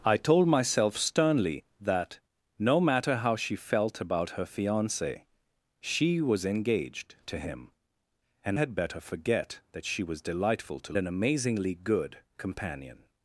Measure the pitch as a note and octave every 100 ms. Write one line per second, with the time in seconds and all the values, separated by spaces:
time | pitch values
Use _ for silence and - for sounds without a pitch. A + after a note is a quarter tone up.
0 | A2+ G#2 - E3+ F3 C#3+ B2 - G#2+ -
1 | - - D#3 D3 F2+ C#2 _ _ G2+ F#2
2 | F2 - _ _ _ _ G#2+ D#3 E3+ B2+
3 | D3 B2 A#2 A2 - G#2 - A2 A2 -
4 | F2+ F2 E2+ - F2+ - G2+ G#2+ G#2+ -
5 | D2 - _ _ _ _ _ _ - -
6 | D#3+ E3+ C#3+ G2+ F#2+ G#2+ G#2+ G#2+ C2 -
7 | - - - - D2+ B1+ B1+ _ _ _
8 | _ _ _ _ G2+ G2 D3 F#2 E2+ D#2+
9 | - D#2+ F#2+ A2 - - _ E2 - -
10 | E2+ D#2+ - E2+ G#2 A2+ - D2+ - E2
11 | F2+ F2+ A#2 D3+ B2 G#2+ F#2 F2 F#2 G#2
12 | C#2+ - _ - G2 F2+ F#2+ C#2+ C2+ A#1+
13 | _ _